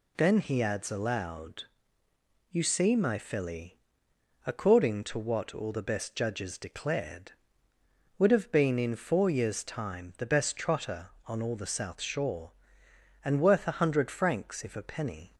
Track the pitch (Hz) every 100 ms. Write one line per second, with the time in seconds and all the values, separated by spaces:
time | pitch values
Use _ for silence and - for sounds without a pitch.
0 | _ - 160 214 - 131 107 104 - 101
1 | 110 120 87 80 80 - - _ _ _
2 | _ _ _ _ _ 170 160 - 185 240
3 | 151 104 - 110 87 82 87 _ _ _
4 | _ _ _ _ - - 190 233 135 104
5 | 104 117 110 113 - - 110 110 101 104
6 | - - 117 95 92 - - - 143 156
7 | 78 85 98 - _ _ _ _ _ _
8 | _ _ 196 233 - 156 139 123 120 113
9 | - 170 196 135 113 104 - - 104 90
10 | 90 - 120 147 - - - 160 - 85
11 | 87 - - 113 117 113 95 - 98 -
12 | - - 143 87 82 _ _ _ - -
13 | _ _ 143 139 175 196 - - 165 147
14 | 131 - 180 113 - - - 110 - -
15 | 143 78 85